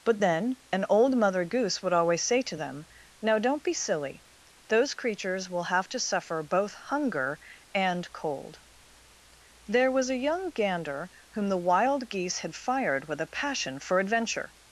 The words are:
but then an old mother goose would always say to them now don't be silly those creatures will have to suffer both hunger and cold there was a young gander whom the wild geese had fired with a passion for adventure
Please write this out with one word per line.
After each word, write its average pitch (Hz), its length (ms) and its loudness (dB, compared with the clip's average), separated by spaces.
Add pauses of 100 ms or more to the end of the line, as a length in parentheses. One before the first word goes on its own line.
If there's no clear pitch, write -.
but 214 200 2
then 196 340 2 (160)
an 190 160 0
old 247 300 6
mother 185 260 2
goose 208 400 -2
would 180 80 0
always 170 300 4
say 247 220 2
to - 120 -8
them 151 320 -8 (340)
now 214 200 2
don't 262 240 0
be 349 100 -2
silly 147 500 -4 (440)
those 233 260 2
creatures 190 560 -4
will 175 140 -4
have 180 240 0
to 254 100 -8
suffer 170 460 -2
both 190 280 0
hunger 165 680 -4 (340)
and 180 380 0
cold - 480 -8 (1040)
there 247 240 4
was 262 220 0
a 254 120 -2
young 339 280 -2
gander 170 580 -2 (200)
whom 202 180 -2
the 190 100 2
wild 220 520 2
geese 180 280 -4
had 165 160 -6
fired 180 540 -2
with 151 120 -4
a 160 120 -4
passion 247 480 -4
for - 180 0
adventure 214 560 -2 (180)